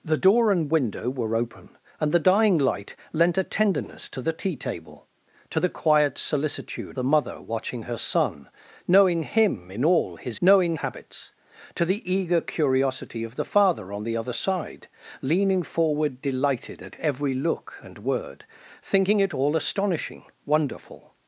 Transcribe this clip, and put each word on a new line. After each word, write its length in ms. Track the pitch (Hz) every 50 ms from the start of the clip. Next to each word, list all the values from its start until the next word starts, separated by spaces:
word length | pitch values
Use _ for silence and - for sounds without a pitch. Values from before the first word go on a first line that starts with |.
| _
The 140 | 160 156
door 340 | 139 156 190 214 240 233 220
and 200 | 196 175 156 139
window 400 | 156 156 131 107 95 95 101 123
were 240 | 139 135 117 107 113
open, 420 | 113 120 120 - - 90 - - - _ _ _ _
and 120 | 156 156
the 140 | 156 170 143
dying 320 | 185 185 214 220 208 185
light 380 | 156 139 123 92 - - - - - - - -
lent 240 | 156 170 175 170
a 60 | 185 185
tenderness 640 | - - - 214 208 175 143 104 - - - - -
to 120 | - 131
the 120 | 120 156 160
tea 220 | - - 190 156
table, 520 | 120 - 131 101 85 80 78 76 73 - _ _ _ _ _ _ _ _ _
to 80 | - 160
the 100 | 156 165
quiet 480 | - - - 160 151 151 151 143 139
solicitude 800 | - - - 151 139 143 147 - - - - - - 101 87 -
the 80 | 131 123
mother 360 | 135 151 151 127 110 85 76
watching 440 | 82 95 113 113 - - - 120 104
her 140 | 110 120
son, 520 | - - - - 170 151 110 82 73 69 - _ - - - - - _
knowing 340 | - 175 196 196 185 170 165
him 480 | 151 - - 220 220 196 131 92 87 90
in 140 | 95 107 135
all 320 | 165 185 160 117 95 85
his 240 | - - 123 110 -
knowing 340 | - 180 202 190 180 170 165 156
habits; 520 | - 131 - - - _ - - - - _ _ _ _ _ - - - -
to 100 | - 170
the 160 | 160 202 208 -
eager 360 | 180 185 196 185 160 175 170
curiosity 840 | 160 - - - 156 135 131 131 135 135 127 - 135 - - 113
of 140 | 113 113 -
the 80 | - -
father 480 | - - 208 202 190 170 113 95 95
on 100 | 101 104
the 140 | 107 117 113
other 160 | 113 113 123
side, 560 | 117 - - 196 190 175 127 80 69 - - - _ _ - - - -
leaning 400 | - 131 160 190 202 196 190 185
forward 600 | 165 - - 170 165 156 151 147 156 147 127 127
delighted 600 | - 139 127 127 135 143 139 123 - - 92 -
at 160 | 92 95 -
every 360 | - - 151 131 135 147 139 131
look 440 | 131 143 165 - - _ - - -
and 160 | - 95 -
word, 480 | - 104 131 135 113 82 71 67 - - _ - - - - - -
thinking 380 | _ - - 196 190 180 214 208
it 140 | 196 190 -
all 200 | 131 135 147 156
astonishing, 680 | 160 - - - - 196 202 180 143 - - 82 69 - - _ _ _
wonderful. 680 | 135 147 156 151 127 110 80 - - - 69 - - _ _ _